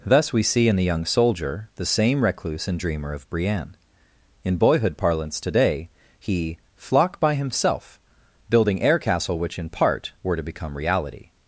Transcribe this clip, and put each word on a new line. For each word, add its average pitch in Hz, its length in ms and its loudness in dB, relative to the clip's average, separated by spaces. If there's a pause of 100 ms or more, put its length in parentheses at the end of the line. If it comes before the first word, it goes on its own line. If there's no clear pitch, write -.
Thus 135 280 4
we 117 80 4
see 117 260 2
in 107 80 4
the 92 80 2
young 82 220 0
soldier 98 680 0
the 90 100 -4
same 120 380 2
recluse 85 440 -2
and 87 120 -2
dreamer 76 340 -4
of 71 160 -10
Brienne. 90 480 -4 (640)
In 92 140 0
boyhood 110 400 2
parlance 80 420 -2
today, 85 500 0 (300)
he 82 380 -2 (180)
"flock 165 440 0
by 151 160 2
himself," - 640 -4 (500)
building 107 320 4
air 151 160 2
castle 90 400 -2
which 85 220 -4
in 82 100 -6
part - 540 0
were 90 140 0
to 78 60 -4
become 76 340 -8
reality. 76 540 -2 (160)